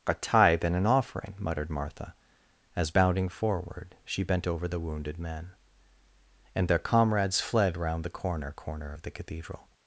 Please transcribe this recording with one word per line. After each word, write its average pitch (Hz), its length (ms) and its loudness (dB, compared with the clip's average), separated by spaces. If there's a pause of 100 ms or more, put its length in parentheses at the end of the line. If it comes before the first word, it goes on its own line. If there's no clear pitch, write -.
"A 87 80 0
tithe 90 500 4
and 87 100 2
an 92 120 2
offering!" 123 500 0
muttered 80 320 -4
Martha 73 460 -6 (600)
as, 82 140 0
bounding 92 400 2
forward, 87 760 -4
she - 180 -4
bent 90 240 2
over 85 200 -2
the 85 120 -2
wounded 78 400 -6
men, 82 320 -8 (1040)
and 90 140 2
their 85 100 6
comrades 107 600 2
fled 98 340 2
round 82 300 -2
the 78 100 -8
corner 78 380 -4
corner 76 400 -8
of 73 100 -12
the - 100 -8
cathedral. - 560 -10 (180)